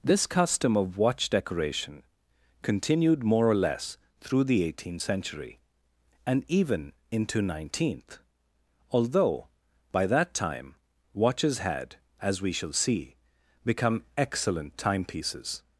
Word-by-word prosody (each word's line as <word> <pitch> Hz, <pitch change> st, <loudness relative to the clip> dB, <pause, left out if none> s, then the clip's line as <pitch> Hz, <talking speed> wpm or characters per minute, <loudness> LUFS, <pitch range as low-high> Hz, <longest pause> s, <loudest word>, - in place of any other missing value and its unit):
This 190 Hz, +4 st, +5 dB
custom 170 Hz, -9 st, +3 dB
of 95 Hz, -2 st, 0 dB
watch 115 Hz, +4 st, +3 dB
decoration 75 Hz, 0 st, -2 dB, 0.6 s
continued 155 Hz, +7 st, +3 dB
more 110 Hz, +1 st, +5 dB
or 110 Hz, -, +6 dB
less 100 Hz, -2 st, -1 dB, 0.2 s
through 135 Hz, +1 st, +2 dB
the 125 Hz, -8 st, +3 dB
eighteenth 85 Hz, +1 st, -6 dB
century, 95 Hz, -2 st, -5 dB, 0.7 s
and 130 Hz, +2 st, +1 dB
even 155 Hz, -, +1 dB, 0.2 s
into 110 Hz, 0 st, 0 dB
nineteenth, 80 Hz, -7 st, -4 dB, 0.7 s
although, 120 Hz, -1 st, +2 dB, 0.4 s
by -, -, +2 dB
that -, -, +3 dB
time, 65 Hz, +2 st, -4 dB, 0.4 s
watches 125 Hz, +6 st, +2 dB
had, -, -, -4 dB, 0.2 s
as 95 Hz, -1 st, -1 dB
we 95 Hz, -2 st, -1 dB
shall 80 Hz, -3 st, -4 dB
see, 70 Hz, -, +1 dB, 0.5 s
become 115 Hz, -1 st, +1 dB
excellent 90 Hz, -, -1 dB
timepieces. 100 Hz, -3 st, -3 dB
110 Hz, 115 wpm, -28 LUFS, 90-130 Hz, 0.7 s, or